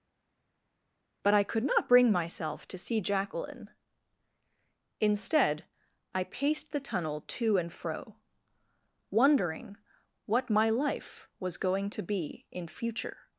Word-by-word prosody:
But 205 Hz, +1 st, +5 dB
I 205 Hz, -1 st, +6 dB
could 225 Hz, +3 st, -2 dB
not 275 Hz, -, +2 dB
bring 245 Hz, -2 st, +8 dB
myself 165 Hz, -3 st, -2 dB
to 185 Hz, -, -8 dB
see 220 Hz, +4 st, +1 dB
Jacqueline. 200 Hz, -, -3 dB, 1.3 s
Instead, 210 Hz, -, +2 dB, 0.5 s
I 185 Hz, 0 st, +1 dB
paced 295 Hz, +7 st, -1 dB
the 290 Hz, -, -1 dB
tunnel 160 Hz, -, -3 dB
to 220 Hz, -4 st, +1 dB
and 170 Hz, -1 st, -2 dB
fro, 170 Hz, +6 st, -7 dB, 0.9 s
wondering 220 Hz, -, +2 dB, 0.5 s
what 235 Hz, +3 st, +1 dB
my 215 Hz, +1 st, +4 dB
life 265 Hz, +6 st, -2 dB
was 185 Hz, -2 st, -3 dB
going 195 Hz, +2 st, 0 dB
to -, -, -4 dB
be 180 Hz, -4 st, -4 dB
in 175 Hz, -2 st, -7 dB
future. 230 Hz, +6 st, -5 dB
205 Hz, 120 wpm, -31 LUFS, 180-235 Hz, 1.3 s, bring